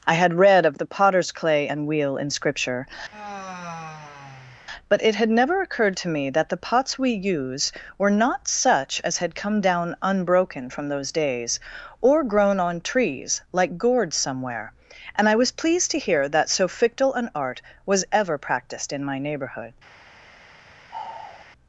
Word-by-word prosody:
I - - +5
had 175 0 +4
read 185 0 +7
of 155 -3 +1
the 170 - -5
potter's 195 -3 +3
clay 150 -4 0
and 145 +1 -4
wheel 145 -3 -1
in 145 - -5
Scripture, 130 -2 -2 2.0
but 205 - +2
it 220 - +4
had 230 +2 +1
never 250 +12 +3
occurred 220 - 0
to 180 - -5
me 145 -4 -3
that 160 +3 0
the 185 - -3
pots 245 +9 -1
we 265 -1 +1
use 160 - -2 0.3
were 200 +1 +3
not 235 - +1
such 240 - +2
as 165 - 0
had 175 -2 -4
come 210 +3 -2
down 175 -3 0
unbroken 180 -8 0
from 145 +1 -8
those 140 -1 -4
days, 130 -7 -2 0.4
or 290 +7 +5
grown 205 - +2
on 175 -1 -2
trees 195 - -1
like 185 0 0
gourds 235 - +1
somewhere, 130 -6 -4 0.4
and 205 +1 +4
I 215 - +5
was 245 +2 +1
pleased 340 +3 +1
to 315 -5 -2
hear 140 -1 +1
that 155 +1 +1
so 185 -2 +2
fictile 235 +8 0
an 245 -1 -3
art 130 -4 -5 0.2
was 195 -1 +2
ever 200 -8 +1
practiced 130 0 -5
in 140 -1 -6
my 140 -1 -5
neighborhood. 135 -5 -8
175 Hz, 160 wpm, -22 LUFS, 145-215 Hz, 2.0 s, read